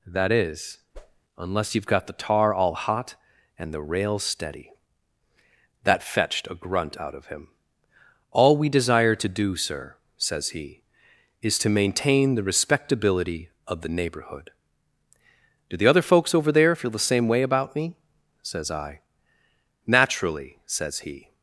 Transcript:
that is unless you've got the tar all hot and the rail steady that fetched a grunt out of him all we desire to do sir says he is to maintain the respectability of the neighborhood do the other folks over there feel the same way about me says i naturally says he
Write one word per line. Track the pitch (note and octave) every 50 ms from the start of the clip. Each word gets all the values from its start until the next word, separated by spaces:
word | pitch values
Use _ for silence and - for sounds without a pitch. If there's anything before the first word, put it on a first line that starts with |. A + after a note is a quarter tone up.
| _
that | F#2 F2 F#2+ F#2+ F#2+
is | A2+ A#2 F#2+ E2 D2+ C#2+ - - - _ _ _ _ - - _ _ _ _ _ _ -
unless | F2 F2+ F#2+ G#2+ G#2 - -
you've | A2 F#2+
got | - G#2+ F#2+ -
the | -
tar | - - - - G#2+ G#2+ G#2+ G#2+ G2
all | F#2 F#2 F2 D#2+
hot | - - - G#2+ A#2 - - - _ _ _ _ _ _ _ _ -
and | E2+ D#2+
the | D2+ D2+
rail | D2 D2+ E2+ F#2+ G2+ G#2 G#2 G2+
steady | - - - - E2+ D#2 - - - - - _ _ _ _ _ _ _ _ _ _ _ _ _ _ _ _ _ _ _ _ _ _
that | G2+ G2 -
fetched | - - - - E2+ - - - - -
a | F2+
grunt | E2+ - F2+ F#2+ F2+ D#2+ D2 - -
out | D#2+ C#2+ -
of | C#2+ C#2
him | - D#2+ D2+ E2+ _ _ _ _ _ _ _ _ _ _ _ _ _ _ _ _ _
all | - - B2+ C#3 D3+
we | D3 D3+ D3
desire | C#3 C#3 A#2+ B2 A#2+ A#2 A#2 A2+ A2
to | - - G2+
do | F#2 G#2+ G#2 G2 F#2
sir | E2 - - D#2 C#2 C2 C#2 - _ _ _ _ _
says | - - E2+ D2+ C#2+ -
he | - E2 D2 C#2 C#2+ _ _ _ _ _ _ _ _ _ _ _ _ _
is | - A2 - -
to | - A2
maintain | G#2 G#2 G2+ G2 F#2+ - - C#3+ C#3 C#3 C3+ C3+ C3
the | A2+ G2
respectability | F#2+ F#2 - - - D3 C#3 - - C#3 A2+ G#2 G2+ F#2 F2+ F2+ F2+ E2+ D#2+ E2 - _ _ _ -
of | F2+ E2
the | E2 D#2+
neighborhood | E2 F2 F2 E2 - - - - D2+ C#2+ C#2+ - _ _ _ _ _ _ _ _ _ _ _ _ _ _ _ _ _ _ _ _ _ _ _ _
do | F2+
the | E2 G2+ A#2+
other | D3+ F3+
folks | D#3+ - F3+ F3 E3 - -
over | E3 D3 D3+
there | D3 D#3 D#3 E3 E3+
feel | - - B2
the | A2 G#2+
same | - - B2+ A#2+ A#2+ A2+
way | A#2 B2
about | C3+ C3 C3 C3 C3+ - -
me | D3 D#3 E3 F3 _ _ _ _ _ _ _ _ _
says | _ - - F2 D2+ D#2
i | E2+ D2+ D2 D2 D2 D2 _ _ _ _ _ _ _ _ _ _ _ _ _ _ _ _ _
naturally | - A#2 B2+ C3+ - - - - F2 D#2 D2 C2+ C2 - _ _
says | - - - D#2+ D2 C#2 -
he | - D2+ C#2 C#2 - _ _ _